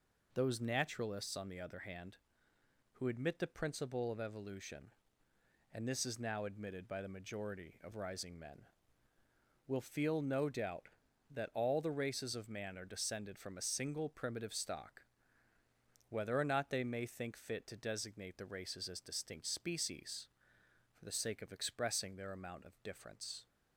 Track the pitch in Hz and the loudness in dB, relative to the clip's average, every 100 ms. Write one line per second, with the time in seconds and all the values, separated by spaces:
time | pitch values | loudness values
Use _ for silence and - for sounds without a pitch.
0 | _ _ _ - 131 117 117 123 151 - | _ _ _ 4 4 4 4 4 4 2
1 | 110 101 - 98 98 90 90 90 101 87 | 0 0 -2 -2 -4 -4 -6 -6 -6 -6
2 | 90 - _ _ _ _ _ _ _ - | -8 -12 _ _ _ _ _ _ _ 0
3 | 127 117 147 - 165 - 156 - 135 127 | 0 2 0 2 -4 0 -2 0 -2 2
4 | 120 110 110 107 101 98 - 73 71 _ | 0 0 -2 -2 -4 -6 -6 -10 -12 _
5 | _ _ _ _ _ _ _ 110 117 131 | _ _ _ _ _ _ _ -2 0 2
6 | 127 117 113 107 104 101 101 92 92 98 | 0 0 0 2 0 -2 -4 -4 -2 -2
7 | 98 95 92 107 104 95 80 - 87 107 | -2 -6 -4 -2 -2 -2 -8 -10 -10 -4
8 | 95 95 90 85 76 73 - _ _ _ | -2 -2 -6 -8 -10 -12 -18 _ _ _
9 | _ _ _ _ _ _ - 131 - - | _ _ _ _ _ _ 0 0 2 4
10 | 147 160 143 135 147 123 101 85 - - | 6 6 6 6 4 4 0 0 -8 -20
11 | _ _ _ 123 110 113 120 151 160 143 | _ _ _ -4 0 4 6 6 4 4
12 | 139 131 127 117 110 104 98 92 92 101 | 2 2 0 -2 -2 -4 -4 -4 -6 -2
13 | - 110 101 95 101 90 - - 135 147 | 0 0 -2 -6 -6 -2 -2 0 0 2
14 | 151 - 123 117 110 - - 82 55 - | 0 0 -2 0 -2 -2 -2 -2 -4 -16
15 | - _ _ _ _ _ _ _ _ - | -20 _ _ _ _ _ _ _ _ -20
16 | _ 113 104 127 147 139 139 131 123 120 | _ 0 4 4 6 4 4 2 4 2
17 | 120 - 117 - - 110 - 107 113 107 | -2 -2 -4 -4 -2 -2 -2 -4 0 0
18 | 107 104 92 - 95 95 92 - 95 90 | -2 -4 -8 -6 -4 -4 -4 -4 -4 -4
19 | - - - 80 - - 170 170 - 82 | -4 -6 -4 -6 -2 -2 0 0 0 -2
20 | - - - _ - - - - _ _ | -6 -8 -10 _ -20 -20 -20 -20 _ _
21 | 107 - 113 107 92 98 - - 117 - | -4 0 0 -2 -6 -2 -2 2 2 2
22 | 98 95 98 95 90 90 - - 104 90 | -2 -4 -6 -4 -6 -8 -12 -8 -8 -8
23 | 57 - - - - _ _ | -12 -8 -6 -6 -10 _ _